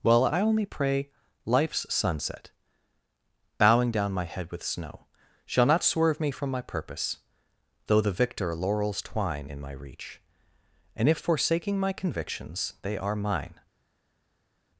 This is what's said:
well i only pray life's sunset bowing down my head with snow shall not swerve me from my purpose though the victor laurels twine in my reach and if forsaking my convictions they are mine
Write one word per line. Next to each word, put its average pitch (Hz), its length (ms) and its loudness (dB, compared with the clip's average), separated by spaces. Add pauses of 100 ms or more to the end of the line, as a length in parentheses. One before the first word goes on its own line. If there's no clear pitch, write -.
well 117 220 6
i 156 160 2
only 214 240 2
pray 139 480 -2 (340)
life's 135 480 0
sunset - 580 -2 (1080)
bowing 117 320 6
down 101 220 0
my 92 140 -2
head 85 260 -8
with 85 100 -8
snow - 420 -8 (400)
shall - 200 2
not 151 180 4
swerve 160 380 2
me 151 100 0
from 135 200 -6
my 131 100 -2
purpose - 600 -8 (680)
though 107 160 6
the 101 100 2
victor 92 420 -2
laurels 104 460 -2
twine 78 480 -4
in 71 140 -8
my 69 100 -8
reach 69 500 -14 (760)
and 110 140 2
if 160 100 2
forsaking 170 600 0
my 190 140 -2
convictions - 800 -6 (100)
they 101 140 -2
are 104 180 -2
mine 101 460 -4 (1200)